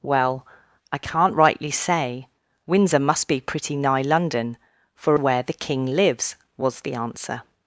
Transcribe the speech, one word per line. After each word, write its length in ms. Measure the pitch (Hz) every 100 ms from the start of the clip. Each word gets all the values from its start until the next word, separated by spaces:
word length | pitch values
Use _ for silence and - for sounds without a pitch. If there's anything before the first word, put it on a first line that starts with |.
"Well, 440 | 143 139 127 131 - - _ _ _
I 60 | 143
can't 380 | - 165 185
rightly 380 | 151 156 - 147
say. 580 | - - 170 127 123 131 _ _ _ -
Windsor 320 | 185 190 147
must 280 | 139 156 -
be 140 | 139
pretty 360 | - 151 - 143
nigh 260 | 139 135
London, 540 | 139 160 170 120 117 120 _ _ _
for 240 | _ - 147
where 260 | 139 123
the 100 | 127
king 340 | - - 135 131
lives," 480 | 143 196 117 - - _ -
was 240 | 131 -
the 140 | 143
answer. 480 | 123 117 - - 120 - _